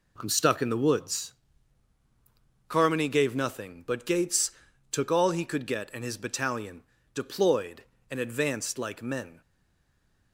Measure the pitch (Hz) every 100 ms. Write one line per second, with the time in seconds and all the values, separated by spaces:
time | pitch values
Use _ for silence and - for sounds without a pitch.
0 | _ - 107 - 151 123 123 113 147 120
1 | - - - _ _ _ _ _ _ _
2 | _ _ _ _ _ _ _ 160 160 160
3 | 151 143 135 127 131 - 98 85 85 123
4 | - 175 175 - - - _ _ _ -
5 | 135 165 180 170 170 151 123 113 101 123
6 | 120 107 110 - 135 120 101 87 _ _
7 | _ - 127 - 190 123 90 85 _ _
8 | _ 131 120 117 147 120 - - 110 101
9 | 117 131 90 85 _ _ _ _ _ _
10 | _ _ _